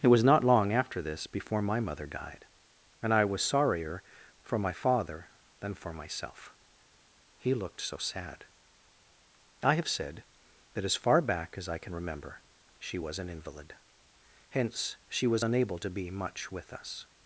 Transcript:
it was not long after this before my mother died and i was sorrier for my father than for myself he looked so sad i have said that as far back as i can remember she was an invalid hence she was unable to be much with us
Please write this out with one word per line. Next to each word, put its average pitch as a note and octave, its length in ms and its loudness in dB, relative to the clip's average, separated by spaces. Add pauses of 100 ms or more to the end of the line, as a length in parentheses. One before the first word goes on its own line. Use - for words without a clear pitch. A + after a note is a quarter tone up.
it C3+ 60 6
was A#2+ 160 10
not C#3 200 8
long A2 300 6
after A#2+ 280 -2
this D#2 260 -6
before - 340 -2
my G#2 180 0
mother D#2+ 260 -4
died D2+ 400 -10 (560)
and A2 120 2
i G#2+ 120 6
was G2 160 0
sorrier F#2 600 2 (400)
for - 160 -2
my F#2+ 160 0
father F2+ 540 0 (320)
than G2+ 160 -6
for F2 180 -10
myself - 600 -10 (880)
he B2+ 140 2
looked G2 260 -6
so - 160 -8
sad - 480 -8 (1200)
i D#3+ 100 4
have D#3+ 140 -2
said D#2 360 -6 (520)
that G2 100 -4
as F#2+ 100 0
far C#3 260 4
back F#2 360 -4
as F2+ 100 -8
i E2 120 -6
can - 160 -10
remember D#2 460 -8 (360)
she - 220 -8
was D#2 200 -6
an F2+ 120 -6
invalid D#2 460 -12 (760)
hence - 480 -4 (100)
she - 180 -2
was A2+ 200 4
unable A2+ 360 2
to G2 120 -4
be F2+ 180 -4
much F#2+ 420 -6
with F2+ 220 -10
us - 320 -12 (220)